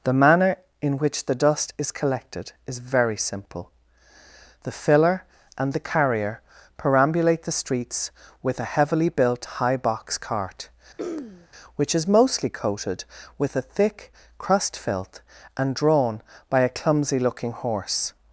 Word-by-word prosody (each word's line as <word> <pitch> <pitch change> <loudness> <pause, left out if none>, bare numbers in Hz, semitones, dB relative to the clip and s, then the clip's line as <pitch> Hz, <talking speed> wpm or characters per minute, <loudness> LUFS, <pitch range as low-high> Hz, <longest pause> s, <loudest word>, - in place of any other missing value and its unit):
The 130 - +1
manner 165 +8 +6 0.2
In 140 -2 0
which 145 0 -1
the 135 - 0
dust 150 +4 +2
is 150 -2 -3
collected 130 -5 -4
is 125 -1 -8
very 125 -3 +1
simple. 100 -3 -5 0.9
The - - -7
"filler" 165 +5 +3 0.3
and 135 +1 -1
the 160 - -1
"carrier" 115 -9 0 0.3
perambulate 160 +5 +3
the 165 - -5
streets 125 -6 -2 0.3
with 130 -1 -3
a - - -5
heavily 160 +3 +3
built 120 -6 +1
high 125 +2 -1
box 115 -3 -2
cart, - - -6 1.1
which 145 +3 +1
is 165 +3 0
mostly 220 - +5
coated 105 -5 -5 0.3
with 145 -1 -2
a 130 - +1
thick 205 +11 -2 0.3
crust 195 +1 +1
filth, 95 -1 -6 0.3
and 135 0 -1
drawn 130 -6 +2 0.3
by 135 - +3
a 125 -1 +2
clumsy 145 -4 +1
looking 120 -1 -2
horse. 115 -4 -2
135 Hz, 135 wpm, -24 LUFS, 120-155 Hz, 1.1 s, manner